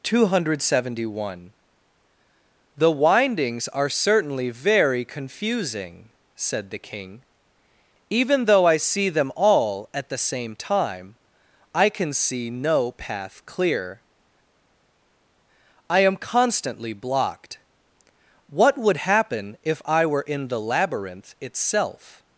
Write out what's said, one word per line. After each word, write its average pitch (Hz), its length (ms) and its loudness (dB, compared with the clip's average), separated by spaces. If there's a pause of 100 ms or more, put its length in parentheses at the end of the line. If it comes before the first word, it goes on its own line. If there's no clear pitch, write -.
Two 233 240 2
hundred 160 360 0
seventy 117 640 -2
one 90 260 -12 (1200)
"The 156 140 4
windings 156 760 2
are 143 200 -2
certainly 143 640 0
very 131 560 2
confusing," 120 1040 -6 (240)
said 101 380 -6
the 104 80 -10
king. 101 440 -12 (840)
"Even 247 360 2
though 196 200 6
I 160 120 6
see 196 320 0
them 147 260 0
all 120 580 2
at 143 160 -6
the 131 80 -6
same 120 380 -4
time, 107 600 -4 (580)
I 190 140 4
can 165 240 -4
see 120 360 -2
no 127 420 0
path 98 540 -10
clear. 113 560 -2 (1900)
I 185 120 4
am 190 160 4
constantly 127 760 0
blocked. 113 640 -4 (880)
What 214 300 4
would 214 200 2
happen 123 680 0
if 156 240 -2
I 160 180 4
were 147 200 0
in 143 240 -6
the 120 120 -2
labyrinth 110 800 -4
itself?" - 840 -4 (140)